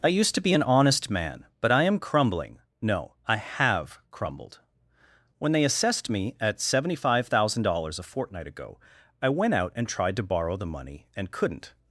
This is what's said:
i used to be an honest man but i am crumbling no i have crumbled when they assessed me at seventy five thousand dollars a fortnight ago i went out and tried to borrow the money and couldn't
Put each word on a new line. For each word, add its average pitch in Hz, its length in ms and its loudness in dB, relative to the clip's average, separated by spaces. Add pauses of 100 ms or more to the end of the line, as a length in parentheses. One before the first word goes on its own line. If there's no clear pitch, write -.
i 175 40 2
used 190 260 2
to - 80 0
be 185 120 2
an 151 100 4
honest 135 480 4
man 80 340 -4 (160)
but 117 100 2
i 135 120 6
am 196 160 2
crumbling 90 580 0 (260)
no 107 300 -2 (140)
i 110 100 2
have 107 640 -2 (100)
crumbled 69 500 -10 (800)
when 151 140 0
they 156 120 4
assessed - 460 0
me 104 300 -2
at 107 200 -2
seventy 165 440 -2
five 123 240 0
thousand 107 340 0
dollars 85 380 -2
a 90 40 -12
fortnight 90 440 -8
ago 57 320 -14 (420)
i 135 80 2
went 190 240 2
out 92 220 0
and 120 120 -2
tried 95 280 -2
to 110 80 -2
borrow 87 340 -2
the 98 80 -6
money 71 400 -10 (100)
and 95 140 -6
couldn't - 460 -6 (160)